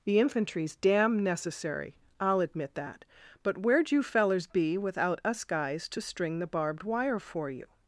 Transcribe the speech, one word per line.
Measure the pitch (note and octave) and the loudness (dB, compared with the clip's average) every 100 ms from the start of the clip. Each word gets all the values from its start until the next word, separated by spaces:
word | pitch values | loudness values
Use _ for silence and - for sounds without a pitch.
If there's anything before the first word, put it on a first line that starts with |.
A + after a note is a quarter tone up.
"The | - G3+ | 4 4
infantry's | C#4 A#3+ G#3 F3 D#3 | 4 2 -2 -2 -4
damn | - F#3+ G3+ A3 A3 | 2 4 6 4 4
necessary, | G3 E3+ E3+ - D#3+ C#3+ - - _ _ | 2 0 -4 -6 -6 -6 -8 -14 _ _
I'll | F#3+ F#3+ | 2 2
admit | E3+ D#3+ C#3 | 0 -2 -6
that; | - C#3+ F2+ - - - - | -6 -10 -12 -20 -20 -20 -6
but | G3+ F#3+ | -4 0
where'd | A3 C#4 D#4 | 2 4 4
you | C#4+ | 0
fellers | B3+ A#3 G3+ F#3+ - | 2 2 2 2 0
be | F#3 D#3+ F3+ | 0 2 0
without | G3 F#3 F3+ E3+ | -4 -2 -2 0
us | G#3+ A3+ | -2 -4
guys | - D#3+ C#3 D#3 - | -4 -2 -2 -6 -6
to | - | -8
string | - - E3+ E3 | -8 -4 -2 -2
the | F3 | -4
barbed | E3 D3+ D#3 | -2 -2 -4
wire | G3+ A3+ C4+ A3 | -4 -2 0 -2
for | - E3+ C#3+ | -4 -6 -6
you?" | B2+ - _ | -8 -12 _